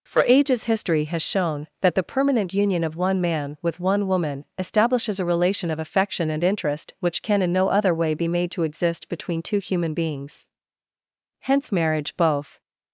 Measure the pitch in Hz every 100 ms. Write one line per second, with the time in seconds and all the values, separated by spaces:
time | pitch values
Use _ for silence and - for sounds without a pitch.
0 | _ 165 190 269 285 240 - 220 - 160
1 | 151 165 - 196 175 147 151 _ 180 185
2 | - 262 277 247 185 190 202 180 165 160
3 | 185 190 175 160 143 151 170 165 180 202
4 | 196 185 160 139 - - 185 214 233 247
5 | - 196 175 170 175 202 170 156 160 196
6 | 196 - 156 156 175 208 156 147 - _
7 | 175 - - 202 180 185 190 202 196 165
8 | 160 156 170 175 175 - 160 - 170 170
9 | - 165 - 165 - 208 - 180 165 156
10 | 165 143 139 - - _ _ _ _ _
11 | _ _ _ _ - 277 - 180 160 156
12 | 147 - 165 147 143 - _ _ _